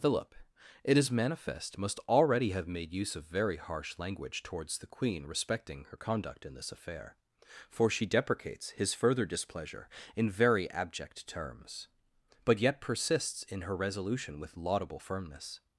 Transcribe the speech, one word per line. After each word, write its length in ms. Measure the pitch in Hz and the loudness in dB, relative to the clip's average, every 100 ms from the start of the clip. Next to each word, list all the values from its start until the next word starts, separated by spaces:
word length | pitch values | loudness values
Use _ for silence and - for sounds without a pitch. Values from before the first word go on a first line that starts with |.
Philip, 320 | 147 117 - - - _ - - | 4 2 -2 -18 -20 _ -20 -6
it 140 | - 139 | 4 6
is 140 | 127 | 6
manifest, 640 | 120 120 160 - 64 - - | 4 2 0 -6 -6 -8 -4
must 220 | 101 - - | -4 -4 4
already 440 | 123 156 123 117 | 6 6 4 2
have 140 | 92 85 | 0 -2
made 240 | 87 82 | -4 -4
use 240 | 90 101 | -4 -4
of 80 | 90 | -6
very 340 | 76 90 107 78 | -4 0 0 -2
harsh 420 | - 78 - - | -6 -6 -6 -8
language 420 | 90 95 67 - | -6 -6 -6 -8
towards 380 | - 87 76 - | -8 -8 -6 -8
the 80 | - | -8
queen 400 | - 127 87 71 | -2 -2 -2 -4
respecting 580 | 80 - 113 - 71 71 | -6 -2 -4 -4 -12 -12
her 60 | - | -8
conduct 460 | - 113 82 - | 0 0 0 -8
in 120 | 76 | -14
this 160 | 65 - | -10 -12
affair, 460 | - - 82 - - _ _ - - - | -10 -10 -10 -10 -16 _ _ -20 -20 -14
for 180 | - 113 | 2 2
she 200 | - 104 | 4 2
deprecates 640 | 113 - - - - - | 2 2 -2 -2 -10 -12
his 240 | - 101 | -2 -2
further 320 | - 120 127 92 | 4 4 4 0
displeasure 600 | 85 - 87 78 53 - - - | -2 -4 -8 -10 -12 -14 -16 -10
in 120 | - 113 | 0 0
very 400 | 95 120 107 87 | 6 6 6 2
abject 560 | 85 87 - 71 - - | -2 -4 -6 -10 -14 -10
terms; 600 | 90 71 58 60 - - _ _ _ _ _ | -6 -6 -8 -14 -14 -16 _ _ _ _ _
but 120 | - 107 | 4 6
yet 240 | 120 143 | 4 2
persists 600 | - 120 - 160 - - | -2 -2 2 2 2 -6
in 180 | - 98 | -8 -6
her 160 | 87 92 | -2 0
resolution 640 | 98 98 95 131 - 73 | 0 0 -2 -2 -4 -8
with 180 | 76 85 | -10 -6
laudable 420 | 85 98 90 78 | 0 2 0 -8
firmness. 640 | - 95 87 - - - _ | -4 -4 -4 -10 -14 -14 _